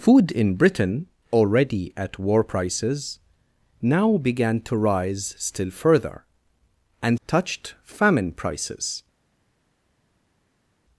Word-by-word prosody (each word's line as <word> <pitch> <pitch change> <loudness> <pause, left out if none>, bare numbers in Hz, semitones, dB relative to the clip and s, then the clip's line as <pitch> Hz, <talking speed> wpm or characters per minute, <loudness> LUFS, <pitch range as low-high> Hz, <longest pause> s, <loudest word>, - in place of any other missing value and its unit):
Food 235 -6 +7
in 105 -5 +1
Britain, 115 - +2 0.3
already 115 -2 +2
at 95 +1 -8
war 105 +3 +2
prices, 110 - -4 0.6
now 185 - +3
began 120 - 0
to 115 +1 -4
rise 100 -2 -1
still 95 -2 -4
further, 155 +11 +1 0.8
and 115 0 +2
touched 170 +3 -2
famine 110 - +2
prices. - - -5
115 Hz, 95 wpm, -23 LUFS, 95-140 Hz, 0.8 s, Food